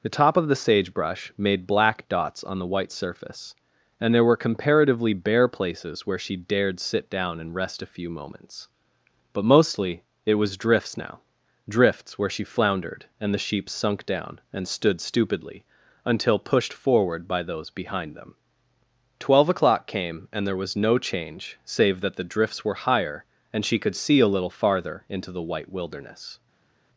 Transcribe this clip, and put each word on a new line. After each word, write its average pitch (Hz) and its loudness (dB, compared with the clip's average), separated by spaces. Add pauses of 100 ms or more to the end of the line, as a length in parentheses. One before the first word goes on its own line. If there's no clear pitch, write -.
The 113 -6
top 147 4
of 165 2
the 143 2
sagebrush 92 0
made 101 0
black 107 2
dots 82 -2
on 95 -6
the 92 -4
white 92 -2
surface, - -10 (460)
and 117 2
there 117 8
were 117 6
comparatively 123 2
bare 107 2
places 87 -6
where 95 -2
she - -6
dared 95 -2
sit - -4
down 90 -4
and 82 -10
rest 92 -6
a - -16
few 85 -8
moments, - -14 (640)
but 101 -2
mostly 110 4 (240)
it 107 4
was 104 0
drifts 113 2
now - -12 (500)
drifts 110 4
where 101 0
she - -6
floundered 95 0 (160)
and 101 -2
the 101 -2
sheep 98 -4
sunk - -4
down 87 -6 (120)
and 95 -6
stood 98 0
stupidly 101 -2 (400)
until 113 2
pushed - 0
forward 90 0
by 90 -2
those 82 -8
behind 90 -8
them. - -18 (880)
Twelve 139 6
o'clock 147 2
came 87 -6
and 101 -4
there 98 -2
was 95 -6
no 110 4
change 80 -6
save 98 2
that 98 -4
the 92 -6
drifts 107 -2
were 104 -4
higher 87 -2 (280)
and 107 -2
she 113 0
could 101 -2
see 143 2
a 117 6
little 95 0
farther 87 -2
into 92 -8
the 87 -6
white 80 -6
wilderness. 76 -12 (560)